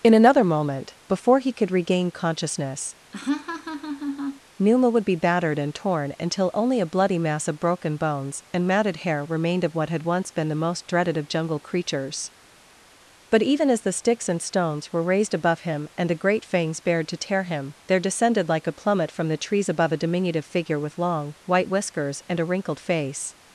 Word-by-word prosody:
In 230 -1 +10
another 250 +5 +9
moment, 150 - -1
before 245 +7 +5
he 265 -1 -1
could 215 -5 -1
regain 180 0 +2
consciousness, 160 -5 -3 1.6
Numa 240 +5 +6
would 235 -3 +2
be 190 -3 +2
battered 170 -3 +2
and 145 0 -3
torn 155 -7 -2
until 180 +2 0
only 235 +3 +2
a 180 - 0
bloody 190 +1 +2
mass 155 -1 -1
of 165 -2 -2
broken 170 -1 -1
bones 145 -3 -3
and 180 0 0
matted 195 -1 +2
hair 155 -5 -2
remained 165 +3 -1
of 170 -3 0
what 160 -1 -1
had 165 -3 -3
once 175 +3 -1
been 160 -2 -2
the 155 - -2
most 165 +2 -2
dreaded 175 -2 +1
of 150 -1 -4
jungle 160 -2 -2
creatures. 150 -5 -4 1.0
But 225 -1 +6
even 290 +1 +3
as 230 -3 +3
the 195 - 0
sticks 235 +4 +1
and 170 -2 -1
stones 160 -5 -2
were 170 -1 0
raised 190 +2 +2
above 165 -1 +2
him 150 -3 -5
and 175 -1 -1
the 175 - +2
great 195 +6 +1
fangs 165 -3 -1
bared 165 -3 0
to 175 - -6
tear 190 -2 -1
him, 145 -5 -6
there 185 0 +4
descended 195 0 +2
like 160 0 +1
a 165 - -1
plummet 180 -6 0
from 170 -2 -3
the 155 -1 -1
trees 200 +4 0
above 165 -1 +2
a 160 - +1
diminutive 170 -1 -1
figure 165 -4 -2
with 150 +3 -7
long, 160 -4 -2
white 180 +1 +3
whiskers 155 -8 -2
and 175 -1 -2
a 165 - +1
wrinkled 180 -4 -3
face. 145 -6 -3
170 Hz, 195 wpm, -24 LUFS, 155-190 Hz, 1.6 s, In